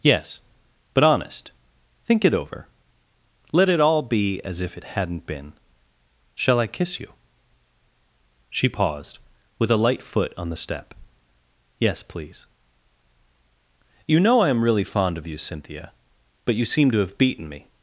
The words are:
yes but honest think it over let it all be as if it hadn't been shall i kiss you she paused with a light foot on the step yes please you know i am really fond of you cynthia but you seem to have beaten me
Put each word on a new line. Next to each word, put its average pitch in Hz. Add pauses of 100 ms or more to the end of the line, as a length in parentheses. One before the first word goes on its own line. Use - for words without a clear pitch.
yes - (540)
but 135
honest 139 (520)
think 226
it 143
over 76 (840)
let 185
it 175
all 156
be 104
as 90
if 90
it -
hadn't 87
been 73 (800)
shall 123
i 117
kiss -
you - (1400)
she -
paused 80 (400)
with 113
a 113
light 113
foot -
on 85
the 82
step - (840)
yes 107
please - (1600)
you 156
know 233
i 170
am 117
really 110
fond 90
of 78
you 78
cynthia 76 (520)
but 113
you 113
seem 143
to 107
have 95
beaten 123
me 73 (140)